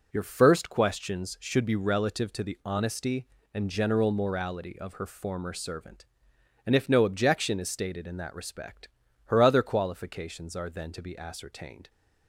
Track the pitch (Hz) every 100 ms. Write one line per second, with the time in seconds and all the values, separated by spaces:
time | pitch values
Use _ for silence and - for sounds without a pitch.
0 | _ 104 - - 131 170 - - 104 -
1 | - 92 92 - - 131 113 107 98 101
2 | 104 - 110 - 101 - 98 98 110 -
3 | 127 127 127 _ _ 104 101 92 107 110
4 | 110 101 101 92 90 90 90 - 95 -
5 | 98 - 101 92 90 85 - 80 - -
6 | - _ _ _ _ _ - 131 - 127
7 | 107 98 127 160 - 98 90 - 92 87
8 | 85 90 85 87 - - - - - _
9 | _ _ _ 113 123 131 - 107 92 87
10 | 90 - 82 - 82 90 87 85 82 82
11 | 90 82 82 - - - 73 55 101 _
12 | _ _